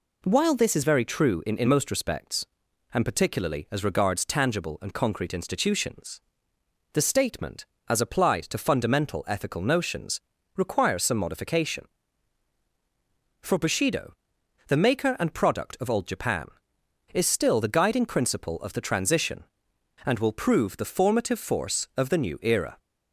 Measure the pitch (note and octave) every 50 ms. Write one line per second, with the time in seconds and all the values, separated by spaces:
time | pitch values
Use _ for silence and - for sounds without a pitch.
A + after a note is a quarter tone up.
0 | _ _ _ _ - F#3 G#3 C4+ D#4+ E4 D4 A#3+ A#3+ G#3+ - E3 C3 D3+ D3+ C3
1 | A#2 - - - D#3+ B2+ F#2 D#2+ - - A2 - B2 A#2+ C#3+ C#3+ - - - -
2 | - - D#2+ C2+ _ _ - - - _ _ _ _ _ _ _ _ _ - B2
3 | A2+ - G#2 - F#3+ - - B2 F#2 D#2+ D#2 C#2+ D2+ _ G#2 G2 G2 G#2 F2 -
4 | G2+ F#2+ F#2 - - - - D3 C3+ B2+ G#2+ G#2 D#2+ D#2+ D2+ - - G2+ - -
5 | B2+ A2 G2+ - F#2 F2 - F2 - - F#2+ - - G3+ - - - - - -
6 | - - - - _ _ _ _ _ _ _ _ _ _ _ _ _ _ _ D3+
7 | D3 - - C4+ C4+ A#3 - - - C2 - - - _ _ _ _ - A#2 G#2+
8 | A#2 - - F#3 F#3 D#3 A2 E2+ - - - A2 - - D3 B2+ A#2 A#2 B2+ D3
9 | D3+ - - D#2 - - G2+ G2 - - - F2 F2+ A#2 D#3 F3 E3 - - -
10 | - - - - _ _ _ _ _ _ _ - F#3 - - - C4 F#3 G2+ F2
11 | - - C3 G#2+ F2+ E2 D#2+ - - - E3 E3+ D#3+ - - - - _ _ _
12 | _ _ _ _ _ _ _ _ _ _ _ _ _ _ _ _ _ _ _ _
13 | _ _ _ _ _ _ _ _ - - G3 E3 - D#3+ - - C#4+ C4+ E3+ -
14 | - - - _ _ _ _ _ _ _ _ _ _ - C#3+ C#3+ F#3+ A#3+ C#4 -
15 | - C4+ B3+ - E3+ D#3 - - - E3+ - - - _ - - B2 A#2+ A#2 G2+
16 | F2+ - F#2 _ - B2 G#2 E2 C#2 - _ _ _ _ _ _ _ _ _ _
17 | _ _ - - F3 - - - D4+ C4+ D#3+ A2+ G#2+ G#2 - D#3+ F3 G#3+ A3+ B3+
18 | A#3+ - - - B2+ - - - - - E2 - - G2 - - - - - G2
19 | F#2 F#2+ E3+ D#3+ - - - - - _ _ _ _ _ _ _ _ _ _ _
20 | - C#3+ B2 G#2 A2+ A2 - - - B3+ A#3+ D#3+ A2 F#2+ - - G#2+ - - -
21 | F#3 G3+ G#3+ A#3 - - B3 - - - B2+ D#2 C2+ - - - - _ _ -
22 | C3+ C3 F#3+ E3+ C3 E2+ C#2+ - - A2+ A#2 G2+ D#2 - - _ _ _ _ _
23 | _ _